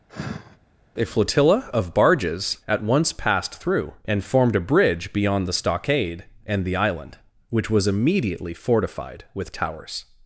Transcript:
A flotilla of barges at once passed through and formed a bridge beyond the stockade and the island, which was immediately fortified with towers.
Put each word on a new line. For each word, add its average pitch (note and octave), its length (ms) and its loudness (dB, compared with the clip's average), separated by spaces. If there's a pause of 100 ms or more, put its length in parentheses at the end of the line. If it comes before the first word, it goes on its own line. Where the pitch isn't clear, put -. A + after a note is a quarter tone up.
(1000)
A A2+ 60 2
flotilla D3 720 2
of F#2 180 -2
barges G2+ 720 2
at G#2 160 0
once C3+ 300 0
passed - 480 -2
through C3 320 -2 (140)
and G#2 180 0
formed B2 320 2
a F#2+ 40 4
bridge G2+ 520 2
beyond G2 340 2
the F2+ 60 -4
stockade F2 720 -2 (220)
and G2 180 0
the F#2 120 -2
island, E2+ 420 -2 (320)
which A2+ 180 0
was G#2 180 4
immediately G2+ 680 0
fortified F2+ 720 -2 (100)
with F#2 180 -8
towers. D#2+ 540 -8 (180)